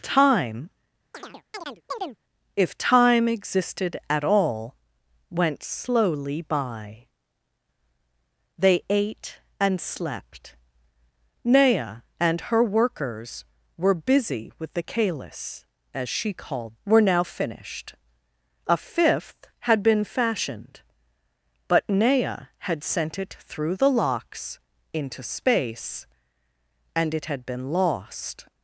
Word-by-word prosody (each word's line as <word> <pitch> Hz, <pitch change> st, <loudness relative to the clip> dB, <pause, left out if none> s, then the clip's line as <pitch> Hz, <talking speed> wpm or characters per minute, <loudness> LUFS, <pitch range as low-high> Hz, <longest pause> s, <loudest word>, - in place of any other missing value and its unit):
Time, 190 Hz, -, +3 dB, 1.8 s
if 190 Hz, -3 st, +1 dB
time 245 Hz, -1 st, +6 dB
existed 190 Hz, -5 st, -2 dB
at 150 Hz, -1 st, +1 dB
all, 150 Hz, -, +2 dB, 0.6 s
went 170 Hz, -4 st, 0 dB
slowly 165 Hz, -, -1 dB
by. 120 Hz, -8 st, -5 dB, 1.5 s
They 190 Hz, -2 st, +5 dB
ate 205 Hz, +1 st, -2 dB, 0.2 s
and 195 Hz, -3 st, +2 dB
slept. -, -, -7 dB, 0.9 s
Nea 240 Hz, -, +4 dB, 0.2 s
and 170 Hz, -1 st, +2 dB
her 230 Hz, 0 st, +3 dB
workers 150 Hz, -, -1 dB, 0.3 s
were 190 Hz, +2 st, +3 dB
busy 230 Hz, -, 0 dB
with 160 Hz, -, -8 dB
the 175 Hz, -, -2 dB
Kalis, 185 Hz, -, -4 dB, 0.3 s
as 125 Hz, -, -4 dB
she 210 Hz, -, -1 dB
called 120 Hz, -, -8 dB
were 220 Hz, +2 st, +7 dB
now 180 Hz, -4 st, +4 dB
finished. 175 Hz, -, -7 dB, 0.7 s
A 170 Hz, -, +4 dB
fifth 330 Hz, -, 0 dB
had 225 Hz, -4 st, +3 dB
been 215 Hz, -1 st, +4 dB
fashioned, 230 Hz, -3 st, -3 dB, 0.9 s
but -, -, +4 dB
Nea 235 Hz, +6 st, +2 dB
had 165 Hz, -5 st, -3 dB
sent 160 Hz, +1 st, -2 dB
it 195 Hz, -, -6 dB
through 155 Hz, +4 st, -4 dB
the 275 Hz, +8 st, +4 dB
locks 135 Hz, -, -2 dB, 0.3 s
into 140 Hz, -5 st, -5 dB
space 125 Hz, -, -1 dB, 0.9 s
and 165 Hz, -1 st, +1 dB
it 155 Hz, -1 st, -3 dB
had 140 Hz, -5 st, -5 dB
been 130 Hz, +2 st, -6 dB
lost. 165 Hz, -, -2 dB
175 Hz, 100 wpm, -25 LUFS, 140-225 Hz, 1.8 s, were